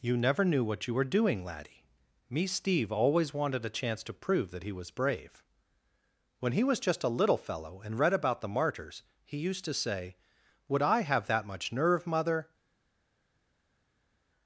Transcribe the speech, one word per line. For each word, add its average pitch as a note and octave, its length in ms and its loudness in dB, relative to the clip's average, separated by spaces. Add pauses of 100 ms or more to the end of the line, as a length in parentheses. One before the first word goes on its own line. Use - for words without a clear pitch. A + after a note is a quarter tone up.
"You A#2+ 140 2
never C3+ 260 4
knew D#3 200 4
what G#2+ 240 -2
you A#2+ 80 -2
were C3+ 240 2
doing, C3 260 2
laddie! D#2 400 -12 (420)
Me D#3 200 -2
Steve D#3+ 440 0
always C#3+ 440 2
wanted C3+ 280 -2
a A2+ 60 -4
chance A2+ 360 -4
to G#2+ 80 -10
prove C#3+ 360 0
that F2+ 140 -8
he G2+ 80 -6
was F2+ 180 -8
brave. - 540 -4 (960)
When B2 140 0
he F#3 100 2
was C4 160 2
just - 240 0
a A#2+ 140 0
little F#3 200 4
fellow E2+ 440 -8
and G#2+ 180 -4
read E3 140 4
about C#3+ 280 0
the G#2+ 60 -6
martyrs, G#2 560 -4 (200)
he - 140 -10
used F#3 280 -4
to D3+ 100 -4
say: F#2 400 -4 (520)
'Would C3+ 140 2
I G3 200 4
have C#3+ 260 0
that A2 180 0
much G2 260 -6
nerve, E3 360 2
mother? D#3+ 420 0 (2000)